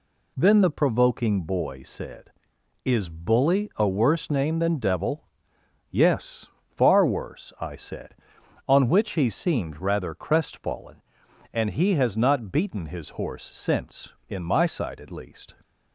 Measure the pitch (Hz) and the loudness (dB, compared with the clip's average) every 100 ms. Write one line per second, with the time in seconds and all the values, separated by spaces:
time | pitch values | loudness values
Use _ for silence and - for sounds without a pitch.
0 | _ _ _ - 175 214 190 - 143 113 | _ _ _ 0 4 6 4 2 0 4
1 | 123 123 113 101 82 92 73 67 67 - | 2 2 0 0 0 -2 -2 -8 -14 -10
2 | 67 58 - _ _ _ _ _ 131 120 | -10 -10 -18 _ _ _ _ _ 0 0
3 | 90 80 85 117 143 196 208 - 104 95 | -2 -6 2 2 4 0 -2 0 0 4
4 | 120 165 - 143 147 160 170 156 104 90 | 2 2 0 0 0 0 0 2 0 0
5 | 101 151 _ _ _ _ _ _ _ 107 | -2 -4 _ _ _ _ _ _ _ 2
6 | 175 139 - - - _ _ - 127 196 | 4 2 -6 -18 -20 _ _ 2 4 6
7 | 160 92 62 - - - 78 73 - 73 | 4 0 -4 -12 -20 -10 -8 -8 -10 -12
8 | - _ _ _ _ - - 139 123 127 | -12 _ _ _ _ -14 2 4 4 2
9 | 113 - 127 - 185 143 82 76 92 101 | 0 0 0 0 -2 0 -2 -4 -2 0
10 | 87 78 - 160 - - - 60 - 69 | -2 -8 0 0 0 -8 -6 -6 -10 -20
11 | _ _ _ _ - 117 107 95 190 160 | _ _ _ _ -6 -2 -2 0 0 2
12 | 123 101 123 139 107 143 196 101 80 87 | 0 2 2 2 0 -2 -2 -6 -6 -8
13 | 78 - 90 65 - - - 135 - - | -8 -6 -6 -6 -14 -8 -2 -2 -2 -16
14 | - _ _ 98 85 117 170 - 73 64 | -18 _ _ -6 0 0 0 -2 -6 -8
15 | 73 80 67 - - - _ _ _ | -10 -10 -12 -16 -20 -20 _ _ _